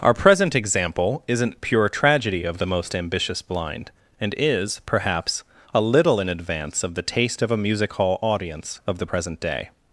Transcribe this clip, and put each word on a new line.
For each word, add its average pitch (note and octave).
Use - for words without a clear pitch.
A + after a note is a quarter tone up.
Our A#2+
present F#3+
example G2
isn't A#2+
pure A2
tragedy B2+
of E2+
the F#2
most F2+
ambitious F2+
blind, F2
and G#2
is, A2+
perhaps, -
a A2
little B2+
in F#2+
advance E2+
of F2
the F2
taste -
of A2+
a A2+
Music G#2
hall F#2
audience F#2
of F#2+
the F2
present E2+
day. C2+